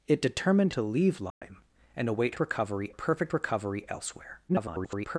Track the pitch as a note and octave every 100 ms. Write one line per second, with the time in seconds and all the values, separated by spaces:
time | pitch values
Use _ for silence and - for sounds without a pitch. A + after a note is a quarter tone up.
0 | - D3 C3 - F#3 G3 F#3+ - G#2+ A#2+
1 | F#3+ - F#2 _ - F#2+ _ _ _ -
2 | A#2 G#2+ A#2+ - D#3 - G2+ G2+ G2+ -
3 | - D#3 E3 E3 - A2 G2+ G2+ - -
4 | - - - - - F3 G#2 D#2+ F#2+ G2+
5 | -